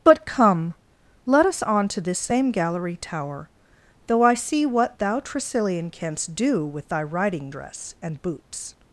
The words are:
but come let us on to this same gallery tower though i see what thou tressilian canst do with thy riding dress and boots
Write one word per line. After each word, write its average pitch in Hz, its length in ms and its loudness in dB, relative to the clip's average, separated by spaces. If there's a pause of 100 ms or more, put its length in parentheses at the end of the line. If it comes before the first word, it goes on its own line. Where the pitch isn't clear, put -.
but 311 220 8
come 175 500 2 (520)
let 277 180 6
us 381 180 0
on 208 260 0
to 202 120 -4
this 180 180 -4
same 254 360 0
gallery 175 440 -2
tower 147 540 -10 (560)
though 233 160 2
i 240 120 6
see 302 320 0
what 240 320 0
thou 214 220 -2
tressilian 196 680 -4
canst 160 460 -8
do 214 300 0
with 147 220 -10
thy 156 140 -2
riding 160 480 -4
dress - 540 -14
and 160 200 -8
boots - 520 -8 (180)